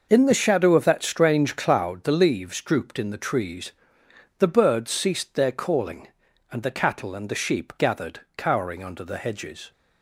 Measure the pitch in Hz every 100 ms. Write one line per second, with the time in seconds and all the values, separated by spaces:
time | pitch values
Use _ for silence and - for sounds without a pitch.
0 | _ 226 269 233 - 190 180 160 165 156
1 | - - 160 151 139 - - 123 87 92
2 | 147 156 180 104 92 - - 147 - -
3 | 104 104 - 139 92 87 - _ _ _
4 | _ - _ _ 185 233 190 113 113 -
5 | 190 175 - - 135 - - 151 95 85
6 | - _ _ _ _ 127 127 - 135 -
7 | 101 95 104 117 - 110 - - 135 110
8 | 85 - _ - 170 120 90 85 92 87
9 | 87 95 - - - - - _ _ _